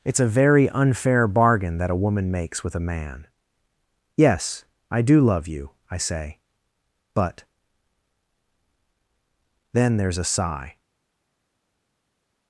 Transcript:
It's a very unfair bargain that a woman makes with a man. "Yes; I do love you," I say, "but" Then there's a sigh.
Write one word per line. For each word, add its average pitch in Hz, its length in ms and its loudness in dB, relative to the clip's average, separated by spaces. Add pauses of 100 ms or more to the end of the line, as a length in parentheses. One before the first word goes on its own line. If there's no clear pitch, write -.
It's - 160 -2
a 127 80 2
very 135 420 4
unfair 127 580 2
bargain 101 500 2
that 90 140 -2
a 90 40 -2
woman 98 360 -2
makes 87 320 -6
with 87 120 -6
a 87 40 -4
man. 78 480 -8 (880)
"Yes; 131 480 0 (240)
I 120 140 -2
do 147 180 4
love 90 260 0
you," 71 240 -12 (200)
I 90 60 -8
say, 78 420 -8 (760)
"but" 90 300 -2 (2250)
Then 120 240 2
there's 92 200 -2
a 90 60 -4
sigh. 78 520 -6 (1700)